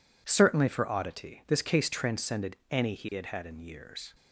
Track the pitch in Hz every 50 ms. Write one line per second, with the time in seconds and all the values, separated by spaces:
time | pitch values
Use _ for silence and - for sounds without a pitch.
0 | _ _ _ _ _ - - - 202 190 - 151 143 127 - - 117 - 110 98
1 | 90 90 - - - - 117 - _ - 156 - - - - 156 - - - -
2 | - 123 113 107 - - 120 110 95 92 - _ _ _ 147 131 120 113 98 -
3 | - 107 101 95 92 - - 92 85 85 80 80 82 82 80 - - - - -
4 | - - - _ _ _